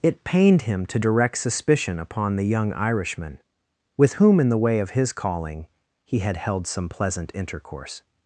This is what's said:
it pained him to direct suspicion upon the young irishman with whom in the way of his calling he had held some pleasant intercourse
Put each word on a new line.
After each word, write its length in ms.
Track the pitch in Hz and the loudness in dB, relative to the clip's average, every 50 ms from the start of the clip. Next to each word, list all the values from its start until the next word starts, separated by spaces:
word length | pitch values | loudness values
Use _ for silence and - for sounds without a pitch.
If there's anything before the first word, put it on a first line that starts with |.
| - | 2
it 200 | 170 - _ _ | 0 0 _ _
pained 400 | - - 180 190 196 190 170 - | 0 2 6 6 6 6 6 4
him 240 | 113 101 92 92 | 0 -4 -4 -4
to 120 | - - | -4 -4
direct 400 | 117 107 110 110 117 120 120 - | 0 0 2 4 4 2 2 0
suspicion 640 | - - 123 - - - - 151 139 - - 90 82 | -4 -4 -4 -6 -2 2 2 2 2 2 -6 -6 -6
upon 380 | 82 _ - 110 104 101 101 | -8 _ -4 -4 -2 0 0
the 80 | 98 98 | 0 0
young 260 | 101 110 110 107 104 | 0 0 0 0 -2
irishman 680 | - - 104 113 117 104 87 - - - 82 76 69 - _ _ _ _ _ _ _ _ _ _ _ | -2 -2 -2 -2 -2 -2 -4 -6 -8 -10 -10 -12 -12 -16 _ _ _ _ _ _ _ _ _ _ _
with 160 | - 143 127 - | 2 2 2 4
whom 260 | - 202 214 202 175 | 4 6 6 6 6
in 80 | 139 | 4
the 100 | 123 117 | 4 2
way 220 | 110 113 117 117 107 | 2 2 2 2 0
of 120 | 101 92 | -2 -2
his 200 | - 127 131 120 | 0 -2 -2 -2
calling 540 | - - - 98 87 85 82 78 78 78 78 _ _ _ _ _ _ _ _ | -4 -4 -4 -4 -4 -4 -6 -8 -10 -12 -14 _ _ _ _ _ _ _ _
he 140 | _ 131 117 | _ -4 -2
had 180 | 92 107 92 | -2 -2 -4
held 280 | 85 - 107 101 95 90 | -4 -4 -4 -4 -4 -4
some 220 | - - 98 90 | -6 -6 -6 -6
pleasant 460 | 85 - - 104 95 - 90 82 - - | -8 -4 -4 -4 -4 -4 -6 -10 -8 -8
intercourse 720 | 98 92 - - 76 _ - 78 69 65 - - - _ _ _ _ _ | -8 -8 -8 -10 -14 _ -14 -14 -14 -14 -16 -18 -20 _ _ _ _ _